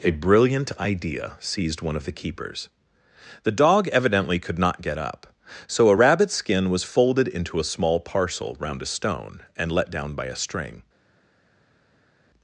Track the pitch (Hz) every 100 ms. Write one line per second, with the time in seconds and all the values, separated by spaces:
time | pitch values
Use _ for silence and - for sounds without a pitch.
0 | 92 78 85 107 127 135 139 - 101 92
1 | 85 64 57 - - - 80 78 82 76
2 | 71 76 85 - 50 - - _ _ _
3 | _ _ - - - 104 151 196 180 127
4 | 123 98 80 87 - 85 90 - 80 76
5 | 67 - - _ - - - - 113 98
6 | 127 165 202 - - 95 92 90 - 127
7 | 127 131 131 87 87 85 78 - 82 85
8 | - 98 90 - 52 62 76 67 - -
9 | 110 69 50 - - - 82 85 - 87
10 | 73 69 65 60 - 95 65 58 _ _
11 | _ _ _ _ _ _ _ _ _ _
12 | _ _ _ _